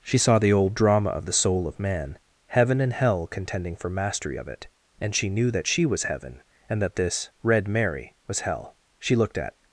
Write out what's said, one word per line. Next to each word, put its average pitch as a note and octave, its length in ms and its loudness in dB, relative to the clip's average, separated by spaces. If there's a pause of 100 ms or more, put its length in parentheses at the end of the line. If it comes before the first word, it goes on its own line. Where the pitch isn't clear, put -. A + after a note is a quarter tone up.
She - 160 0
saw A2+ 220 4
the G#2 140 4
old G2 200 4
drama G#2 380 4
of - 160 -6
the - 60 -4
soul F#2 340 0
of D2 120 -8
man, F2 380 -4 (300)
heaven B2+ 340 2
and C3 100 0
hell G2+ 360 0
contending F2+ 480 -6
for - 140 -6
mastery F#2 480 -4
of B1 120 -10
it; - 220 -14 (320)
and G#2 120 -4
she G#2 160 -2
knew A#2 220 2
that F#2 160 -2
she - 180 2
was G#2 180 0
heaven, C2 380 -8 (280)
and G#2+ 120 0
that F#2 140 -2
this - 360 -2 (120)
"Red A2 240 4
Mary" G2+ 480 -2 (100)
was - 160 -6
hell. D2+ 360 -6 (200)
She - 200 0
looked A2+ 200 0
at C2+ 200 -6 (160)